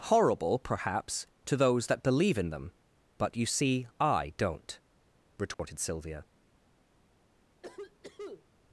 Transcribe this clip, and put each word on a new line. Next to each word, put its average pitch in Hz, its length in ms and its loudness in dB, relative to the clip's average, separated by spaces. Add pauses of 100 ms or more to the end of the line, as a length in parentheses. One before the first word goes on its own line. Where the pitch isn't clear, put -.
"Horrible 123 520 4
perhaps - 680 -4 (180)
to - 100 0
those 123 300 4
that - 160 -2
believe 139 380 4
in 87 100 -2
them, 76 240 -10 (460)
but 107 180 -2
you 117 80 0
see 131 400 0 (140)
I 90 360 2
don't," - 440 -4 (580)
retorted 80 400 -8
Sylvia. 78 480 -8 (2500)